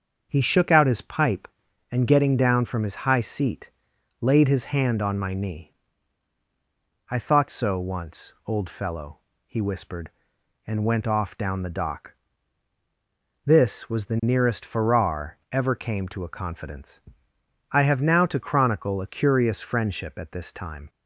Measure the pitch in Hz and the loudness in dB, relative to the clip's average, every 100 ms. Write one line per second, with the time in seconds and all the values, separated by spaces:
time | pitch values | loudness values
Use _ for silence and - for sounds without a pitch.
0 | _ _ _ 143 131 185 175 160 139 117 | _ _ _ -2 2 2 6 6 6 0
1 | - - 147 95 - _ _ _ _ 123 | -4 -2 0 0 -8 _ _ _ _ -2
2 | 117 143 139 131 127 123 120 117 107 - | 4 4 4 4 4 2 2 -2 -2 -2
3 | 131 131 110 - 139 78 - _ _ _ | 0 0 0 -2 -2 -4 -12 _ _ _
4 | _ _ 120 147 139 135 - 139 131 113 | _ _ 4 4 6 2 0 0 0 0
5 | 104 101 95 95 98 80 82 _ _ _ | -2 -2 -2 -2 -4 -6 -14 _ _ _
6 | _ _ _ _ _ _ _ _ _ _ | _ _ _ _ _ _ _ _ _ _
7 | _ 123 - 147 139 - 110 92 92 92 | _ -6 2 2 2 -2 -2 0 -2 -6
8 | 82 - - _ - 107 95 - 92 82 | -8 -12 -14 _ -4 -4 -4 -6 -6 -6
9 | 73 - _ _ _ 117 101 92 - 87 | -10 -16 _ _ _ -4 -2 -4 -8 -10
10 | 82 _ _ _ _ _ - 110 107 113 | -10 _ _ _ _ _ -6 -2 0 0
11 | 113 107 101 - 101 95 90 87 82 73 | 0 -2 -2 -4 -4 -4 -4 -4 -4 -6
12 | - _ _ _ _ _ _ _ _ _ | -14 _ _ _ _ _ _ _ _ _
13 | _ _ _ _ 139 160 120 - - 113 | _ _ _ _ 4 6 6 0 -4 -4
14 | 104 113 113 127 123 104 - 113 110 120 | -2 -2 2 2 2 0 -4 0 2 4
15 | 95 78 73 - _ 131 131 123 - 104 | 2 -2 -8 -14 _ -2 0 -2 -4 -4
16 | 92 - 85 - 90 85 73 71 - - | -4 -6 -10 -8 -8 -8 -10 -12 -14 -20
17 | - - _ _ _ _ _ 143 143 131 | -20 -20 _ _ _ _ _ 0 2 2
18 | 151 170 180 143 - 143 127 104 101 98 | 2 2 2 -2 -2 0 2 0 -2 -4
19 | 92 - 143 131 117 101 - 120 107 - | -6 0 2 4 2 0 -2 0 0 -4
20 | 80 - 85 90 - - 87 76 73 _ | -8 -10 -10 -8 -10 -10 -10 -12 -16 _